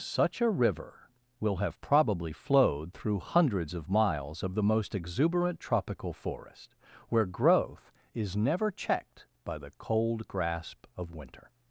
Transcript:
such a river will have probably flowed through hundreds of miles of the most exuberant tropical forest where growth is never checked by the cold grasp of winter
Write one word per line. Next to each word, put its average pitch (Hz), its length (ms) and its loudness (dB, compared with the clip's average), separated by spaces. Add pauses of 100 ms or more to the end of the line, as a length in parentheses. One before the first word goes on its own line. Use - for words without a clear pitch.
such - 380 0
a 240 80 4
river 120 640 0 (280)
will 101 180 0
have 85 220 -2
probably 101 540 2
flowed 85 580 2
through 104 280 -2
hundreds 95 560 0
of 78 120 -6
miles 80 540 0
of 95 140 -4
the 104 80 0
most 107 320 2
exuberant 165 640 -2
tropical 95 520 -4
forest - 640 -10 (360)
where 113 180 4
growth 117 640 0 (240)
is 101 200 -2
never 165 360 0
checked - 560 -6 (180)
by 80 140 -6
the 71 180 -12
cold 113 500 -2
grasp 85 600 -4 (100)
of 85 160 -6
winter - 380 -14 (180)